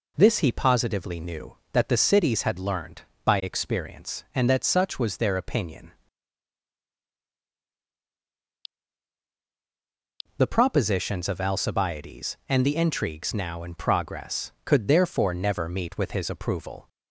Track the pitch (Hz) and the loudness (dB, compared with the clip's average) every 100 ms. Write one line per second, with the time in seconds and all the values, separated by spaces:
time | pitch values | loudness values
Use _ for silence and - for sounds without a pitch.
0 | _ - 214 - 135 - 135 123 113 98 | _ 4 6 6 0 2 2 2 0 -2
1 | 87 85 82 80 - - _ 123 - 123 | -4 -6 -6 -8 -10 -18 _ 0 2 2
2 | - 202 160 113 - 90 95 90 82 85 | 4 4 4 0 -2 -2 -2 -4 -6 -16
3 | - _ - 104 95 - - 101 76 - | -20 _ 2 2 0 -4 -2 -2 -4 -12
4 | - - _ 135 123 131 - 180 190 - | -12 -12 _ 0 2 2 2 0 0 -2
5 | 113 - 110 92 - 120 85 - - _ | -4 0 0 0 -2 -4 -4 -10 -18 _
6 | _ _ _ _ _ _ _ _ _ _ | _ _ _ _ _ _ _ _ _ _
7 | _ _ _ _ _ _ _ _ _ _ | _ _ _ _ _ _ _ _ _ _
8 | _ _ _ _ _ _ - _ _ _ | _ _ _ _ _ _ -20 _ _ _
9 | _ _ _ _ _ _ _ _ _ _ | _ _ _ _ _ _ _ _ _ _
10 | _ _ - - 127 - 254 156 104 95 | _ _ -16 0 2 4 4 4 2 0
11 | - 92 82 90 95 98 - 92 92 76 | 0 -4 -2 -2 -2 0 -2 0 -2 -4
12 | 78 62 - - - 131 131 151 165 - | -10 -10 -10 -12 -2 2 2 2 0 0
13 | 92 78 - 107 87 85 85 85 - 92 | -4 -4 -6 -4 -4 -6 -8 -4 0 2
14 | 82 78 - - - _ - 135 101 160 | 0 -8 -8 -8 -8 _ 0 2 4 2
15 | 180 - 98 87 101 98 85 92 85 - | 4 2 0 2 0 0 -2 -2 -4 -4
16 | 95 101 85 87 - 87 - 58 - _ | -2 -2 -4 -6 -4 -4 -6 -14 -16 _
17 | _ | _